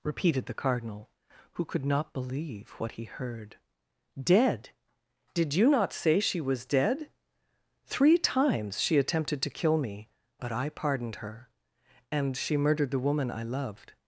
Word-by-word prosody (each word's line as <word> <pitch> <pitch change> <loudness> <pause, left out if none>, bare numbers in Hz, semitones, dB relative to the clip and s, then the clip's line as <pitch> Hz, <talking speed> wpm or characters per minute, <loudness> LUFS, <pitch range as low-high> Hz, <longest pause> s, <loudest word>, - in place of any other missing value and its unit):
repeated 150 -2 0
the - - -6
cardinal, 115 -5 -3 0.4
who - - -3
could 135 - -4
not 140 +2 0
believe 130 -3 -6
what 115 0 -6
he 115 - -8
heard, 115 -3 -9 0.6
"dead! 195 - +4 0.6
Did 165 -5 0
you 215 - +6
not 245 -10 +3
say 160 +3 +3
she 190 -4 0
was 135 -3 -2
dead?" 150 - +1 0.8
"Three 305 +5 +6
times 260 - +1
she 155 - +3
attempted 150 0 +1
to - - +1
kill 160 -1 +1
me, 110 -6 -5 0.3
but 120 -1 -6
I 125 +6 -2
pardoned 135 -8 -3
her; 115 +2 -11 0.6
and 140 -3 -1
she 150 +2 0
murdered 145 -1 +2
the 135 - 0
woman 140 0 0
I 115 -1 -6
loved. 120 -3 -6
140 Hz, 155 wpm, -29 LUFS, 120-155 Hz, 0.8 s, you